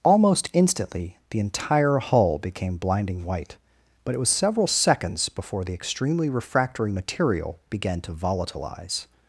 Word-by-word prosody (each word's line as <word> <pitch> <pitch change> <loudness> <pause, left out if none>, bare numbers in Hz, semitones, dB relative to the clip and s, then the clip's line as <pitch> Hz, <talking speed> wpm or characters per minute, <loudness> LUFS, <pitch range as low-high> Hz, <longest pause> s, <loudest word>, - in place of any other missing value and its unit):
Almost 195 +1 +6
instantly 95 - +1
the 110 - -3
entire 140 +7 +2
hull 115 - +3
became 90 0 -6
blinding 95 0 -2
white, 90 0 -7 0.5
but - - -2
it - - -3
was 125 -3 +3
several 205 - +3
seconds - - +3
before 95 -3 -7
the 90 - -6
extremely 150 - -1
refractory 130 -2 -1
material 95 -2 -2
began 95 -4 -3
to 85 -1 -10
volatilize. 90 +2 -5
105 Hz, 135 wpm, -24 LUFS, 90-140 Hz, 0.5 s, Almost